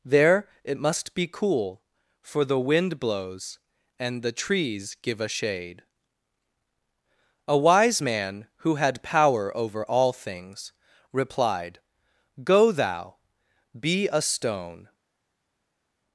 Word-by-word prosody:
There 155 +9 +5 0.2
it 140 -1 -5
must 150 +3 -1
be 180 -1 -1
cool, 100 - -2 0.4
for 150 - -1
the 135 -1 0
wind 160 +5 +1
blows 95 -6 -6 0.4
and 125 -1 -5
the 120 - -1
trees 115 - -3
give 115 -3 -4
a 110 - -2
shade." 90 -4 -5 1.6
A 145 - +3
wise 185 +8 +6
man 105 -6 -3
who 160 -1 0
had 140 -3 0
power 145 -11 +3
over 110 -2 -4
all 125 0 +3
things 95 -6 -12 0.4
replied," 90 -9 -2 0.6
Go 205 - +7
thou, - - -3 0.6
be 180 - +1
a 150 -3 0
stone." 90 - -3
130 Hz, 110 wpm, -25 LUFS, 105-155 Hz, 1.6 s, Go